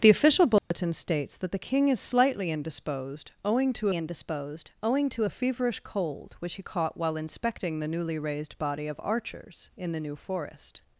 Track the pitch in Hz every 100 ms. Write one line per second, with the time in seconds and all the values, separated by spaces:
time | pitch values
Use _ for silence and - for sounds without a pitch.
0 | 220 202 302 - 302 208 _ - 170 170
1 | - 156 143 - 180 190 - 269 277 247
2 | - 247 269 202 180 156 151 - - 135
3 | 135 147 - _ 208 240 269 233 208 175
4 | 160 139 - 151 143 156 - _ 220 269
5 | 285 - 208 - 247 247 247 - - 208
6 | 165 139 - - 175 - - 185 160 -
7 | 165 160 156 - 233 - 180 156 151 165
8 | 165 160 147 147 151 - 147 143 151 147
9 | - 233 - - - - - - 175 165
10 | 151 151 - 185 147 147 - - _